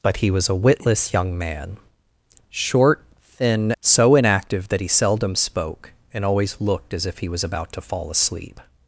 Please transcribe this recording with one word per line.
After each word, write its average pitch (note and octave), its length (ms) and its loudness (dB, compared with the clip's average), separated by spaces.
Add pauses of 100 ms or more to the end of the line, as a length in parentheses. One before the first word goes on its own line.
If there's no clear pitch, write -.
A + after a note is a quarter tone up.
But G2+ 160 0
he G2+ 140 2
was F#2+ 180 0
a G2 60 0
witless A2+ 580 2
young F#2 240 -2
man, E2 400 -8 (720)
"short, - 560 2 (240)
thin, A2 420 0 (100)
so B2 340 6
inactive G2+ 540 2
that F#2+ 120 -2
he F#2 60 -6
seldom G#2 480 0
spoke, - 560 -6 (220)
and G#2 100 -6
always G2+ 380 -2
looked G2+ 320 -4
as F2+ 140 -4
if F2 100 -8
he F#2 120 -6
was F2 140 -4
about E2 300 -6
to - 80 -10
fall E2 300 -8
asleep." - 500 -6 (260)